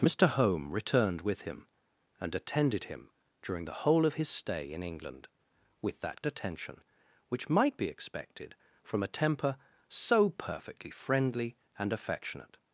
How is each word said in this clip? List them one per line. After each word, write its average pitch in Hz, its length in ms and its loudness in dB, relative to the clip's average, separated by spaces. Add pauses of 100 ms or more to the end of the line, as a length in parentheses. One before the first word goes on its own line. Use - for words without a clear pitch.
Mister - 220 6
Home 95 460 2
returned 98 500 2
with 95 220 -2
him, 73 240 -10 (520)
and 85 140 -4
attended 123 520 0
him 67 240 -12 (340)
during 85 220 -4
the - 200 -8
whole 160 180 4
of 156 120 2
his 156 120 -2
stay 76 460 -4
in 85 80 -6
England, 76 460 -10 (520)
with - 220 -4
that - 240 -8
attention - 560 -6 (480)
which - 200 -6
might 233 280 4
be 98 100 0
expected - 680 -10 (260)
from 101 220 -2
a 98 60 -2
temper 147 480 0 (320)
so 214 400 4
perfectly - 600 -8
friendly 123 680 0 (200)
and 101 160 0
affectionate. - 680 -6 (140)